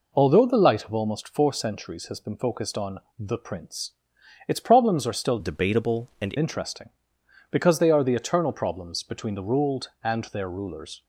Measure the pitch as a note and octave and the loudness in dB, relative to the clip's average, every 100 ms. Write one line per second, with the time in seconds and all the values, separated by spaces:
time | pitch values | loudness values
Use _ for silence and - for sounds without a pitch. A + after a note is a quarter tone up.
0 | _ - C#3 F3 B3 B3+ E3 A2+ - A2 | _ 4 6 6 6 6 6 4 -2 -2
1 | G#2+ G#2 - - D3 - A2+ G2 - E2+ | -2 -4 -6 0 0 2 -6 -6 -12 -12
2 | - G#2 - G#2 B2+ - G#2+ A#2 G2 F#2+ | -10 -10 -10 -4 -4 -4 -6 -6 -6 -10
3 | _ - G2+ A2+ - F#2 - - - _ | _ -14 -6 -6 -6 -12 -10 -12 -12 _
4 | _ _ - - - D#3 - A#3+ A#3 E3 | _ _ -20 -14 -6 -6 6 6 6 0
5 | A2+ G#2 - A#2 F2+ D#2+ F#2 A2 A2 A#2 | -2 -4 -2 -2 -4 -2 0 2 0 -4
6 | A#2+ _ G2+ - D#3 - - - - _ | -6 _ -6 -2 -4 -4 -8 -10 -18 _
7 | _ _ _ _ _ D3 F3+ D#3+ E3 D3+ | _ _ _ _ _ 2 2 4 4 4
8 | C3 A#2 - F3 D#3 - G2 F2 F2 E2+ | 4 0 0 0 0 -2 -4 -4 -8 -10
9 | - - A2+ G2+ F#2+ C3 C#3+ C3 - _ | -8 -8 -6 -6 -2 0 0 -4 -8 _
10 | A2 A2+ G#2+ G#2 F#2+ F2+ G2 D#2 D2+ - | -4 -4 -4 -6 -6 -6 -8 -8 -14 -18